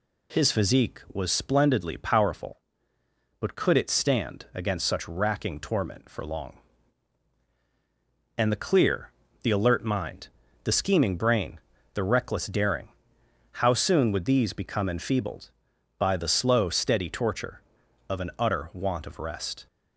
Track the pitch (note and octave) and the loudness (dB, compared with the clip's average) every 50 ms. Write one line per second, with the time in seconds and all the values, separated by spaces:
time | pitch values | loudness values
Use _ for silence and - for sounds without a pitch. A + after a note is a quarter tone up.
0 | _ _ _ _ _ _ - D#3+ D3 - - A2 G#2 F#2 B2 C3+ A#2+ - - - | _ _ _ _ _ _ 0 2 2 2 2 2 2 4 4 2 2 2 -4 -14
1 | - - - F#2+ F#2 F2 - - - - C3+ C#3 D3 D3 C3 G#2+ F2+ E2 C2 - | -20 -10 -6 -4 -2 -2 -2 -4 -2 0 2 4 4 4 2 2 -2 -4 -8 -6
2 | - - B2 A2 G#2+ F#2 D#2 - - G1+ - _ _ _ _ _ _ _ _ _ | -2 2 2 4 4 2 -2 -6 -10 -12 -12 _ _ _ _ _ _ _ _ _
3 | _ _ _ _ _ _ _ _ A2+ G#2 - - - F#3 E3 C3 - - - - | _ _ _ _ _ _ _ _ -6 -6 -6 -2 2 4 4 4 2 2 -2 0
4 | - D3 C3 A2+ E2 A#1+ - - - - - G2 F2 G2 F#2 E2+ - - - F2 | 2 2 2 0 0 -4 -10 -14 -18 -10 -8 -4 -2 -2 -2 -2 0 -2 -2 -2
5 | - - E2+ F2 G#2 G#2+ G#2 F#2 - G2+ D2+ D2 - - A#2 G2+ F#2 D#2 G1+ - | -4 -6 -2 0 0 0 0 -2 -4 -6 -6 -6 -6 -4 -2 -2 -2 -4 -8 -14
6 | - - - - - D#2 D#2 D#2+ C#2 - - E2+ _ _ _ _ _ _ _ _ | -20 -14 -10 -10 -8 -6 -6 -8 -8 -10 -14 -20 _ _ _ _ _ _ _ _
7 | _ _ _ _ _ _ _ _ _ _ _ _ _ _ _ _ _ _ _ _ | _ _ _ _ _ _ _ _ _ _ _ _ _ _ _ _ _ _ _ _
8 | _ _ _ _ _ _ _ - A2 G#2+ G#2+ - - - - F#3+ D#3 F#2+ C2+ G#1 | _ _ _ _ _ _ _ 0 2 2 0 -2 -2 2 4 4 6 4 2 -2
9 | - - _ _ _ _ _ _ - A#2 G#2 G2+ G#2 A#2+ B2 - - A2+ G#2 G2 | -6 -20 _ _ _ _ _ _ 0 0 2 2 2 2 0 0 0 -2 -2 -2
10 | E2+ - - - - - _ _ _ _ _ _ _ - - - - - G3 E3+ | -2 -6 -10 -12 -18 -20 _ _ _ _ _ _ _ -2 -2 -2 0 2 4 4
11 | B2+ G2 F#2 E2+ A2 A2+ A#2 A2 F2 - - E2 _ _ _ _ _ _ _ G#2 | 4 2 2 0 2 2 2 2 0 -4 -10 -16 _ _ _ _ _ _ _ -4
12 | F#2+ F#2+ A#2+ B2+ - - A2 F2+ - - F#2 G2+ G#2 G#2 E2+ C2 G#1 - _ _ | 0 2 2 2 2 0 -4 -4 -4 -2 -2 0 2 2 0 -2 -6 -14 _ _
13 | _ _ _ _ _ _ _ _ _ _ - - B2 B2 B2 - - - F#3 D#3 | _ _ _ _ _ _ _ _ _ _ -4 2 4 4 4 4 2 4 4 4
14 | C3 A2+ G2+ G2 E2+ C3 C3+ C3+ A#2+ F#2+ - - F#2 - - A2 G2 F#2 E2+ E2 | 4 4 2 0 2 2 2 2 2 0 -2 -6 -8 -4 -2 -2 -2 -2 -2 -4
15 | - - C3+ B2+ G2+ - G1+ F#2 - - _ _ _ _ _ _ _ _ _ _ | -2 0 0 0 0 -4 -8 -10 -16 -20 _ _ _ _ _ _ _ _ _ _
16 | G2+ F#2+ F#2+ F2 E2+ E2 - - - B2 B2 A#2+ G2+ E2+ - - - - A#2+ G2+ | 0 0 2 0 0 -2 -2 0 2 4 4 4 4 2 -2 -2 0 0 0 0
17 | F#2 D#2+ - - B2 A2 G2 - - F2+ - - _ _ _ _ _ _ _ _ | 0 -4 -4 -2 -2 -2 -2 -4 -10 -10 -12 -16 _ _ _ _ _ _ _ _
18 | _ - G2 F2+ F#2 E2+ - - A#2 A2+ G2 D2 D2 E2 - F2+ F#2 F#2+ F2+ D#2+ | _ -6 -4 -4 -4 -6 -2 0 0 0 0 -2 -4 -8 -8 -4 -4 -2 -2 -4
19 | E2 E2 D#2+ - D#2 D#2+ E2 - - - - - - _ _ _ _ _ _ | -6 -10 -10 -8 -8 -8 -6 -8 -8 -10 -10 -12 -16 _ _ _ _ _ _